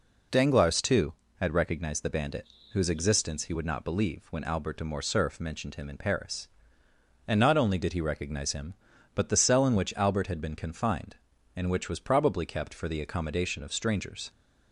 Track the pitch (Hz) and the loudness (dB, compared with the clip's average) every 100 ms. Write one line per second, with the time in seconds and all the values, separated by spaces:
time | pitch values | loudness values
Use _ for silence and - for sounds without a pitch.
0 | _ _ _ 127 139 127 85 - - 127 | _ _ _ 4 6 8 6 4 4 4
1 | 71 - _ _ 90 82 85 80 78 73 | 4 -4 _ _ 0 2 0 -2 -4 -4
2 | 76 78 71 71 - - - 98 87 80 | -4 -4 -4 -8 -12 -20 -4 0 0 2
3 | 90 107 - 76 - 82 78 69 - 87 | 2 2 0 -6 -4 -4 -2 -4 -2 0
4 | 101 - - 82 73 80 78 - 80 73 | 0 -2 -8 -8 -4 -4 -4 -6 -6 -4
5 | - 110 76 - 82 76 - - 71 69 | -2 0 0 -2 -8 -6 -10 -10 -10 -6
6 | 104 95 - - - _ - _ _ _ | -2 -2 -4 -12 -12 _ -20 _ _ _
7 | _ _ - 107 127 156 113 92 87 87 | _ _ -2 4 4 4 2 2 0 0
8 | 78 73 73 73 71 76 73 - _ - | -2 -4 -6 -4 -4 -6 -8 -14 _ -20
9 | _ - - 104 - 127 135 107 90 - | _ -4 0 2 4 4 4 2 0 0
10 | 101 95 95 82 78 76 82 80 117 78 | 2 2 -2 -4 -4 -6 -8 -2 -2 -2
11 | - - _ _ _ - 90 90 - 85 | -6 -20 _ _ _ -4 0 -2 -2 -8
12 | - 135 147 92 80 82 73 - 82 78 | 0 2 2 0 -4 -4 -6 -6 -4 -4
13 | 73 90 78 82 90 - 73 - 113 101 | -4 -4 -2 -2 -2 -6 -8 -4 -2 -2
14 | - - - _ _ _ _ | -4 -12 -16 _ _ _ _